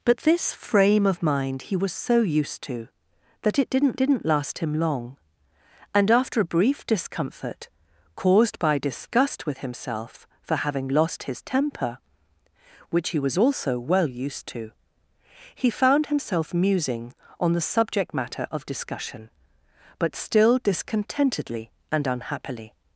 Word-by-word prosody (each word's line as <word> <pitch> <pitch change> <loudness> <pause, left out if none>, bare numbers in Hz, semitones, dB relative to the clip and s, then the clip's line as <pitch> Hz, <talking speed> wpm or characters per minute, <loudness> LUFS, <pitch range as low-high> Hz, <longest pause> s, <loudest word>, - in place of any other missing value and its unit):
But 240 0 +4
this 330 +5 +3
frame 205 -1 +4
of 190 -3 +1
mind 135 -4 0
he 195 - -3
was 190 -1 -1
so 235 -1 +2
used 155 -8 -1
to, 120 -4 -6 0.6
that 215 +5 +2
it 275 - +2
didn't 265 0 +2
didn't 265 - +2
last 150 -3 0
him 155 -3 -2
long, 140 -6 -2 0.8
and 205 +1 +5
after 240 -1 +4
a 170 - -1
brief 210 +12 +2
discomfort, 175 - -4 0.5
caused 205 +5 +4
by 155 -3 +3
disgust 230 - -1
with 140 -3 -3
himself 120 -3 -7 0.2
for - - -1
having 135 -2 -2
lost 155 +4 +1
his 130 -3 -6
temper 280 +3 -2 0.9
(which 170 0 0
he 160 - 0
was 140 +2 -1
also 195 - +2
well 175 +8 +2
used 130 +2 -7
to), 110 -2 -8 0.8
he 250 -2 +2
found 270 +6 +4
himself 195 - -1
musing 160 -11 0 0.3
on 170 -1 +2
the 170 - +1
subject 210 0 0
matter 130 -4 -4
of - - -5
discussion, 110 0 -7 0.7
but - - -1
still 225 +4 +5
discontentedly 205 - -1 0.2
and 150 -3 0
unhappily. 125 -2 -5
170 Hz, 140 wpm, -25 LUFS, 135-225 Hz, 0.9 s, and